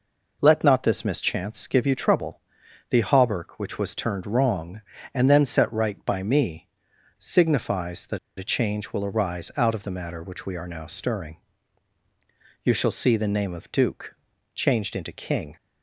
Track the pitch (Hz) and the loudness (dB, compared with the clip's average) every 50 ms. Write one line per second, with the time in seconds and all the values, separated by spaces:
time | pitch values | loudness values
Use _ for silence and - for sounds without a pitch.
0 | _ _ _ _ _ _ _ _ - 147 156 - - 151 135 - - 117 107 - | _ _ _ _ _ _ _ _ 4 4 4 6 4 4 4 4 4 2 2 2
1 | - 104 87 - - - - 98 90 104 - - - - - 127 117 139 131 - | 0 0 -2 -2 -2 -4 -4 -4 -6 -2 -2 -2 -2 2 0 2 2 2 -2 0
2 | - - 190 127 82 78 - _ _ _ _ _ _ - - - _ _ - 120 | 2 2 2 2 0 -8 -10 _ _ _ _ _ _ -20 -20 -20 _ _ 0 0
3 | 107 - - 135 127 110 104 87 85 - - - 104 - - - 104 - - - | 2 4 6 6 6 4 2 -6 -6 -10 -8 -8 -8 -6 -4 -4 -2 -2 -2 -4
4 | - 117 101 95 87 104 107 123 139 123 101 85 82 87 90 107 _ _ - - | -4 -4 -4 -4 -4 -2 0 2 2 2 0 -2 -4 -8 -12 -14 _ _ -20 -20
5 | - - _ 123 127 135 143 147 147 - - - 120 - 113 110 110 107 101 - | -20 -8 _ 2 4 6 6 6 6 4 4 2 2 2 0 0 0 0 -2 -4
6 | _ - 101 95 95 104 131 147 127 87 80 80 _ _ _ _ _ _ _ _ | _ -4 -2 -2 -2 0 2 2 0 0 -4 -10 _ _ _ _ _ _ _ _
7 | _ _ _ _ - - - 180 170 160 151 123 - - 107 92 87 87 87 - | _ _ _ _ -6 2 4 4 4 4 2 0 0 -2 -2 -2 -2 -4 -6 -6
8 | - _ 110 95 _ _ _ - 92 - - - 117 104 104 104 101 - - 104 | -6 _ -6 -8 _ _ _ -10 -6 -4 -2 -2 0 -2 -2 -4 -6 -6 -6 -4
9 | 101 101 98 110 98 87 87 87 85 - - - 123 117 110 101 - 101 92 92 | -4 -2 -2 -2 -2 -2 -4 -6 -6 -6 -2 0 0 0 0 -2 -6 -6 -6 -6
10 | 87 85 85 82 85 95 92 - - 98 92 85 85 87 85 80 80 80 - - | -6 -8 -8 -8 -10 -10 -12 -8 -8 -6 -6 -6 -6 -8 -8 -10 -6 -4 -6 -4
11 | - 131 113 101 82 76 78 _ _ _ _ _ _ _ _ _ _ _ _ _ | -2 -2 -4 -4 -6 -10 -14 _ _ _ _ _ _ _ _ _ _ _ _ _
12 | _ _ _ _ _ _ _ _ _ - _ _ _ 127 117 - - 117 - - | _ _ _ _ _ _ _ _ _ -20 _ _ _ 0 2 2 2 0 0 2
13 | - 131 117 104 107 101 101 104 101 95 90 82 - - - 139 127 95 - _ | 2 2 2 2 0 0 0 0 -2 -2 -4 -8 -10 -4 0 2 2 2 0 _
14 | - - _ _ _ _ _ _ _ _ _ - - 139 127 113 101 - - 98 | -18 -18 _ _ _ _ _ _ _ _ _ 0 0 2 2 2 -2 -4 -6 -6
15 | 80 - 82 - - - 151 113 82 73 78 _ _ _ _ _ | -6 -6 -10 -12 -4 -4 -4 -4 -4 -8 -14 _ _ _ _ _